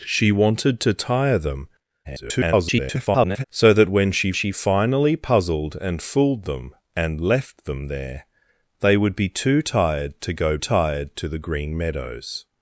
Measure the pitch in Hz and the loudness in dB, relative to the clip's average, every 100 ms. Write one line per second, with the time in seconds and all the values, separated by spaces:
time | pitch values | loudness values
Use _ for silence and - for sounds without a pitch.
0 | - - 107 101 107 113 143 120 120 98 | -4 2 2 4 4 4 0 2 0 -2
1 | - 127 139 110 76 67 - _ _ _ | -2 0 2 0 -2 -6 -12 _ _ _
2 | - - - - - 104 85 120 131 135 | -14 -12 -6 -2 2 2 2 -2 -2 -4
3 | - 160 101 101 135 - 110 104 95 98 | 0 2 2 0 -6 4 6 6 4 4
4 | 98 92 95 90 101 - 104 98 113 135 | 2 0 -2 -2 -4 -2 0 2 2 2
5 | 151 160 - 117 87 78 76 - 95 82 | 0 0 2 2 2 -2 -4 -6 -6 -6
6 | - 139 139 123 82 67 62 _ _ - | -2 2 2 0 -6 -8 -10 _ _ -4
7 | 82 78 90 127 - _ - 69 71 69 | -2 -2 0 0 -2 _ -8 -8 -6 -6
8 | 65 65 - _ _ _ _ _ 101 101 | -8 -12 -16 _ _ _ _ _ 2 4
9 | 104 95 98 - 135 143 - 117 82 76 | 2 0 -2 0 0 0 2 2 2 0
10 | 71 - - 82 80 76 - 107 78 73 | -4 -8 -8 -2 -2 -2 0 0 2 -2
11 | 71 - 80 78 85 73 73 80 82 71 | -6 -8 -6 -6 -4 -4 -4 -4 -4 -4
12 | 62 60 - - _ _ | -8 -10 -10 -12 _ _